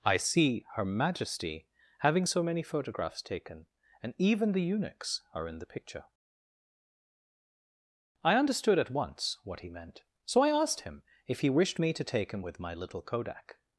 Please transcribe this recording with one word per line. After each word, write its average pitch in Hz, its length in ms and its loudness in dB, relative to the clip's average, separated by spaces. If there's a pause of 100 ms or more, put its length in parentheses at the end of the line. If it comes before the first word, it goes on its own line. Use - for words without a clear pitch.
"I 98 140 4
see 139 560 4
Her 104 120 -2
Majesty 98 800 -2 (320)
having 165 260 4
so 175 180 0
many 170 220 0
photographs 123 580 -4
taken 80 460 -8 (340)
and 120 160 -8
even 208 360 2
the 190 80 2
eunuchs - 600 -4 (120)
are 80 120 -4
in 82 140 -8
the 80 60 -10
picture." - 400 -12 (2250)
I 190 160 6
understood 240 400 4
at 120 120 0
once 123 520 -4
what 90 160 -8
he 90 100 -12
meant, 85 340 -14 (220)
so - 160 4
I 294 160 4
asked 302 240 0
him - 220 -12 (240)
if 123 140 -2
he 143 80 4
wished 165 320 2
me 160 160 2
to 143 100 -6
take 104 260 -2
him 101 120 -6
with 87 180 -8
my 87 160 -6
little 87 280 -8
kodak. - 560 -8 (200)